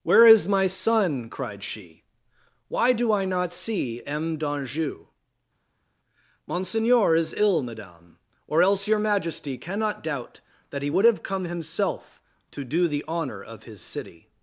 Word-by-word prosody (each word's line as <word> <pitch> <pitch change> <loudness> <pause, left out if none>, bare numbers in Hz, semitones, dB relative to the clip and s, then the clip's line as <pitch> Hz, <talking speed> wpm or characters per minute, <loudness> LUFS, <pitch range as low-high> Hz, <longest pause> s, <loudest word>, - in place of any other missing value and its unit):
"Where 230 - +7
is 225 -3 +8
my 195 -1 +2
son?" 185 - +3
cried 105 -7 -7
she; 90 -7 -6 0.6
"why 250 - +2
do 240 -2 0
I 200 -2 +1
not 180 -2 -2
see 175 - 0
M. 155 +2 -3
d'Anjou?" 145 - -4 1.4
"Monseigneur 225 +1 +2
is 165 0 +1
ill, 200 -8 +2
madame, 95 -8 -12 0.3
or 160 +4 +2
else 195 +1 +2
your 215 0 +2
majesty 170 -10 -1
cannot 210 +7 -4
doubt 145 -6 -6 0.3
that 140 0 -5
he 145 - -2
would 190 +9 +2
have 235 -2 +4
come 190 -2 -4
himself 170 -2 -2 0.3
to 140 - -7
do 170 +7 0
the 145 -1 -3
honor 145 -11 -4
of 110 0 -13
his 105 -6 -9
city." 85 - -5
165 Hz, 150 wpm, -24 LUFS, 130-200 Hz, 1.4 s, is